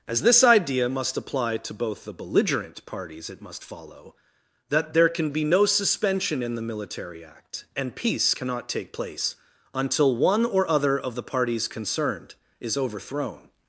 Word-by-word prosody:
As 115 +1 0
this 240 - +8
idea 165 - +5
must 130 0 -2
apply 120 -4 -2
to - - -9
both 105 0 -5
the - - -9
belligerent - - -1
parties, 80 -3 -10
it - - -14
must - - -12
follow, - - -16 0.5
that 155 +2 0
there 165 0 +6
can 160 -3 -3
be 155 +2 -1
no 180 +7 +4
suspension 195 -6 +1
in 120 -1 -4
the 115 - -6
Military 105 -7 -8
Act, 80 -2 -13
and 130 -3 -4
peace 235 - +2
cannot 125 -1 -3
take - - -5
place - - -4 0.4
until 135 -1 +2
one 210 - +3
or 190 -6 +1
other 140 -3 +2
of 125 -3 -7
the 120 - -5
parties 120 -4 -1
concerned 110 -3 -4 0.3
is 120 +3 -2
overthrown. 130 0 -5
135 Hz, 165 wpm, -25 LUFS, 115-165 Hz, 0.5 s, this